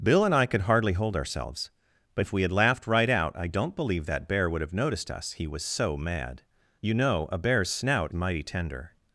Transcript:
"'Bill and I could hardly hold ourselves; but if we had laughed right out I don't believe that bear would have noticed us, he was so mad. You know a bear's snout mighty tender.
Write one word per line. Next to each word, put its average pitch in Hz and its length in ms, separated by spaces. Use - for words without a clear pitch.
"'Bill 147 240
and 190 80
I 135 140
could 107 140
hardly 110 320
hold 104 220
ourselves; 69 540
but 101 100
if 101 120
we 95 120
had 87 80
laughed 113 340
right 113 240
out 87 260
I 87 120
don't 104 300
believe 95 300
that 73 220
bear 95 220
would 82 100
have 78 140
noticed 123 360
us, - 220
he - 140
was 73 180
so 90 320
mad. 71 460
You 107 120
know 110 400
a 92 60
bear's 107 320
snout 120 440
mighty 87 300
tender. 78 540